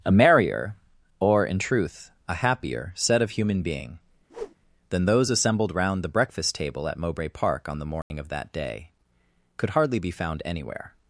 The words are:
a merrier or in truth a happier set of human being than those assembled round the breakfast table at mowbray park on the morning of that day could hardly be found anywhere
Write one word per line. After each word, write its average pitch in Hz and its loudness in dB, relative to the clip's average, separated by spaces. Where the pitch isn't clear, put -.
a 101 0
merrier 104 6
or 104 4
in 92 -2
truth 98 -2
a 90 -4
happier 87 -2
set 117 2
of 110 0
human 104 -2
being 71 -6
than 90 0
those 117 4
assembled 107 0
round 92 0
the 82 -6
breakfast - -2
table 73 -6
at - -6
mowbray 82 -4
park 80 -2
on 76 -8
the 73 -8
morning 76 -8
of 76 -12
that 73 -8
day 65 -8
could 104 -2
hardly 139 2
be 87 -2
found 82 -6
anywhere - -8